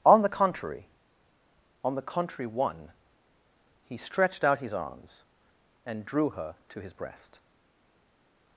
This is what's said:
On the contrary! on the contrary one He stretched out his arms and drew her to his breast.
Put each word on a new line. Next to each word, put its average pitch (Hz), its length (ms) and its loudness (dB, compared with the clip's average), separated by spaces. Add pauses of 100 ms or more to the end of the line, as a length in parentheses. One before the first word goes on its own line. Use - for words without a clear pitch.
On 208 200 10
the 202 60 2
contrary! 98 600 -2 (920)
on 131 100 0
the 135 80 -4
contrary 156 460 -4
one 95 440 -4 (920)
He 120 140 -12
stretched - 460 0
out 143 140 4
his 117 160 -8
arms 71 520 -8 (600)
and 107 200 -8
drew 143 260 0
her 85 240 -8 (140)
to 107 120 -12
his 95 120 -12
breast. - 500 -12 (1160)